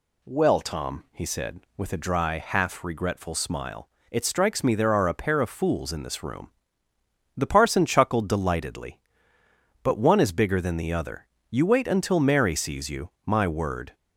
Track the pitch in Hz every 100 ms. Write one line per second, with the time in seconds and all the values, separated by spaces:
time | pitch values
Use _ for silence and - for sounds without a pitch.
0 | _ _ - 135 156 87 - 82 69 69
1 | _ - 87 - 58 85 _ - 98 90
2 | 90 87 80 80 - 101 90 - 90 80
3 | 90 - - 80 - 82 64 53 - _
4 | _ 117 - - 202 - 131 107 110 104
5 | 90 82 - 151 120 - 185 95 69 80
6 | 64 - 71 50 50 _ _ _ _ _
7 | _ _ _ - 135 202 226 196 160 -
8 | 131 120 101 104 92 85 69 60 60 -
9 | _ _ _ _ _ _ _ _ 135 104
10 | 131 208 127 85 104 95 90 82 82 85
11 | 78 50 _ _ _ 117 175 254 247 190
12 | - 180 139 143 110 76 - 69 69 69
13 | 82 _ - 107 95 78 78 62 62 _
14 | _